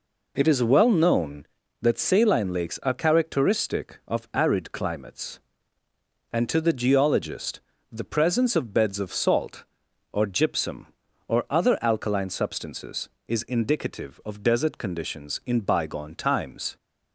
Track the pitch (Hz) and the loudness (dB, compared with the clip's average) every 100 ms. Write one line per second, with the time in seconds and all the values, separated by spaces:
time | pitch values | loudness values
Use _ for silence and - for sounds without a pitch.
0 | _ _ _ - 151 131 117 139 247 185 | _ _ _ 0 2 4 4 6 6 4
1 | 170 113 76 73 - _ _ _ 117 117 | 4 2 0 -8 -16 _ _ _ 0 0
2 | - 190 226 143 98 90 87 - 131 127 | 2 4 4 2 0 -2 -4 -4 -4 0
3 | 160 165 160 147 147 208 - 82 69 - | 2 2 2 0 0 0 -2 -4 -6 -16
4 | _ 113 - - 156 98 80 - 92 80 | _ -4 -2 0 2 0 -2 -4 -4 -4
5 | 62 - - - _ _ _ _ _ _ | -10 -12 -14 -14 _ _ _ _ _ _
6 | _ _ _ 120 117 160 160 135 123 135 | _ _ _ -2 0 2 0 0 4 4
7 | 151 123 76 65 - - _ _ _ 113 | 4 2 0 -8 -8 -10 _ _ _ -10
8 | 107 - 165 185 254 170 117 107 107 98 | -4 2 2 2 2 0 0 2 2 0
9 | 95 - - 135 62 - - _ _ _ | -4 0 2 2 0 -12 -20 _ _ _
10 | _ 101 104 95 156 - - 64 52 _ | _ -2 0 2 0 0 -6 -8 -16 _
11 | _ _ - 117 - 151 202 214 117 110 | _ _ -2 -2 2 2 2 2 0 0
12 | 110 101 95 - 107 - 78 - 58 - | 0 -2 -2 -4 -4 -4 -10 -10 -10 -10
13 | - _ - 113 - 123 113 151 - - | -10 _ -4 -4 0 -2 0 0 -2 -8
14 | 71 - - 104 107 120 151 - 101 85 | -10 -10 -12 -2 2 2 0 -2 -6 -4
15 | 78 76 73 - - 120 98 90 80 76 | -6 -8 -10 -10 -2 -2 2 0 0 -6
16 | 76 80 139 131 73 53 - - _ _ | -8 -4 -2 -2 -4 -8 -12 -12 _ _
17 | _ | _